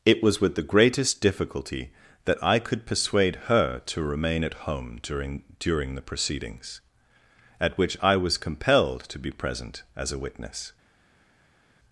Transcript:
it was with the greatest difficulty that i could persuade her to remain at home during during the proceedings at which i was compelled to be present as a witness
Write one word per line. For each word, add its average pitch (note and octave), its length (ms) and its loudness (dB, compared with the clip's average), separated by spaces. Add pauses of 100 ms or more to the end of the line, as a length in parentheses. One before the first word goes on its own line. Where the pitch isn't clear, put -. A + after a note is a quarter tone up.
it A2 200 6
was G#2 180 4
with F2+ 140 2
the E2+ 80 -2
greatest B2 580 4
difficulty C#2+ 680 -2 (340)
that - 180 0
i G2 140 4
could A2+ 300 -4
persuade F#2+ 480 2 (100)
her C#2+ 400 2
to - 160 -6
remain D#2 420 0
at - 220 -6
home B1 380 -6
during C#2 400 -6 (160)
during D2 340 0
the C2+ 80 -8
proceedings - 800 -8 (800)
at F2 180 0
which F2+ 240 2
i G2 160 6
was F2+ 200 0
compelled D#2 720 0
to - 100 -12
be C2+ 100 -6
present B1 540 -8 (120)
as C2 160 -6
a C#2+ 60 -6
witness B1+ 540 -10 (1200)